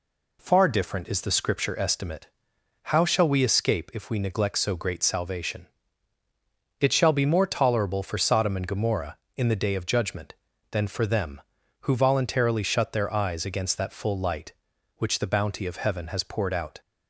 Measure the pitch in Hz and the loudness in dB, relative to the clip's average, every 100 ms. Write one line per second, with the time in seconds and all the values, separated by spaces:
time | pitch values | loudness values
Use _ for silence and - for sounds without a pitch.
0 | _ _ _ _ - 185 185 104 90 95 | _ _ _ _ 2 4 6 2 -2 -4
1 | 87 104 104 - - 98 - 101 98 - | -4 -4 -2 -2 0 -2 -4 -2 -2 -2
2 | 90 78 - _ _ _ _ _ - 156 | -6 -8 -14 _ _ _ _ _ -2 0
3 | 170 - 165 139 123 - - 95 - 107 | 2 2 4 4 4 2 2 0 -2 -10
4 | - 107 98 92 101 - - 85 95 90 | -4 -2 -2 0 -2 0 -2 -2 -4 -2
5 | - 90 90 92 85 - - _ _ _ | -2 -2 -4 -6 -6 -10 -16 _ _ _
6 | _ _ _ _ _ _ _ _ 139 - | _ _ _ _ _ _ _ _ 2 6
7 | 165 143 139 170 190 - 131 120 101 98 | 4 4 4 4 2 2 4 4 0 -2
8 | 98 107 - 113 104 95 90 98 113 101 | -4 -4 2 2 2 0 -2 -2 0 0
9 | 73 - _ - 120 104 104 98 87 120 | -4 -12 _ -2 0 2 0 -2 0 0
10 | 107 85 80 - _ _ _ 110 104 - | 0 -8 -14 -20 _ _ _ -2 -2 -2
11 | 110 110 80 71 _ _ _ _ - 123 | 0 0 -2 -8 _ _ _ _ -2 2
12 | 131 135 127 131 117 113 98 - - 110 | 4 2 0 0 2 0 0 -2 0 -2
13 | 101 104 98 85 101 95 92 - 95 - | -2 0 -2 -4 -4 -4 -4 -4 -6 -4
14 | 110 98 92 80 - _ _ _ _ _ | -4 -2 -2 -2 -8 _ _ _ _ _
15 | 113 - 98 104 104 - 90 - 110 90 | -4 -2 0 0 0 -2 -6 -2 -2 -2
16 | 82 98 - - 95 90 80 - _ _ | -6 -6 -4 -4 -2 -2 -6 -12 _ _